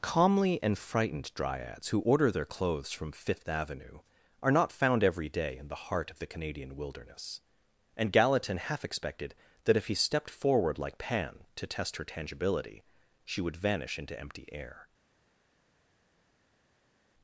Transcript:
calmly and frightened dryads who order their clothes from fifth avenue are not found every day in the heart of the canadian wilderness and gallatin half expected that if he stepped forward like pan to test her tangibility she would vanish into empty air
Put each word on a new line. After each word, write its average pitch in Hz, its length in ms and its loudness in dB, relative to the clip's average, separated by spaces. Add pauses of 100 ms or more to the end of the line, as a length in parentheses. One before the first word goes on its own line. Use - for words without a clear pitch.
calmly 190 600 4
and 104 140 2
frightened 110 580 -2
dryads 67 540 -4
who 104 120 2
order 135 320 6
their 78 140 0
clothes 80 460 -2
from 76 200 -6
fifth - 360 -4
avenue 76 520 -6 (420)
are 135 80 4
not 151 220 4
found 127 320 4
every 87 240 4
day 73 300 -2
in 71 100 -12
the 71 80 -6
heart - 340 -4
of - 80 -18
the 80 80 -6
canadian 71 500 -8
wilderness - 680 -10 (540)
and 110 160 0
gallatin 120 440 6
half - 280 -4
expected - 500 -6 (320)
that 110 100 8
if 107 120 0
he 107 60 0
stepped - 360 0
forward 104 480 2
like 69 200 -4
pan - 460 -4 (120)
to - 100 -6
test - 320 -6
her 78 60 -8
tangibility 78 760 -2 (420)
she - 160 -4
would 85 160 -2
vanish 87 420 -2
into 76 200 -8
empty - 320 -12
air - 380 -12 (2250)